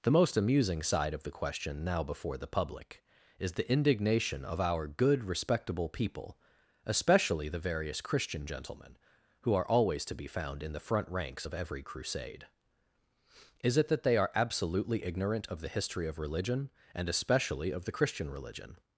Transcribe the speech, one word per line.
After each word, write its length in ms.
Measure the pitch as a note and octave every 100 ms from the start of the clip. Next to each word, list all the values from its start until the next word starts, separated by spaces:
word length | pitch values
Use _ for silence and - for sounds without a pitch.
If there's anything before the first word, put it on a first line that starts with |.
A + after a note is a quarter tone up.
The 80 | -
most 240 | D#3+ F3+
amusing 460 | A2 G#2 C#3 G2+ E2
side 320 | - D#2 D2+
of 100 | D2+
the 140 | D2 -
question 460 | D2 - D#2+ D2
now 180 | E2+ E2+
before 340 | D#2 - D#2
the 120 | C2+ C#2+
public 560 | - D2 B1+ - - _ _ _ _
is 140 | F#2+
the 200 | - -
indignation 720 | C3+ D3 A2 G#2 A2+ - C2+
of 160 | C2 E2+
our 280 | F2 E2+ D2+
"good, 380 | D2 C3 C#3
respectable 640 | G2+ F2 - A#2 - F2 E2
people," 500 | - G#2+ - - - _ _ _ _ -
especially 640 | - - G3 - D#2+ D2+
the 100 | E2+
various 420 | E2+ D#2+ D#2 -
Christian 460 | - C#3+ - D#2 C#2+
gentlemen, 500 | C2 - - C2 - _ _ _ _
who 120 | B2
are 140 | G2 -
always 360 | A#2 G#2 D2
to 100 | -
be 100 | E2
found 380 | C#2 F#2+ D2 C#2+
in 100 | D#2
the 60 | D2+
front 280 | - A2 -
ranks 380 | F#2 C#2+ C2
of 100 | -
every 300 | D#2+ F2+ C#2
crusade. 640 | - - - - B1+ - - _ _ _ _ _ _ _ _ - - _
Is 160 | B2 B2+
it 120 | D3+
that 160 | D3+
they 120 | C3+ A#2
are 140 | F#2+
absolutely 680 | G2+ A#2+ - F2 F2+ G#2+ A2+
ignorant 460 | F2+ F2 G2 A2 -
of 100 | F2
the 100 | D#2
history 380 | G#2+ - F#2 D#2+
of 100 | D#2
religion, 540 | D2+ D#2+ F#2+ B2+ C#3 _ _
and 140 | - F2
especially 640 | - - C3 - C#2 F2
of 120 | F2+
the 80 | F#2
Christian 380 | - C#3+ - D2
religion? 480 | C2+ A#1 - - - _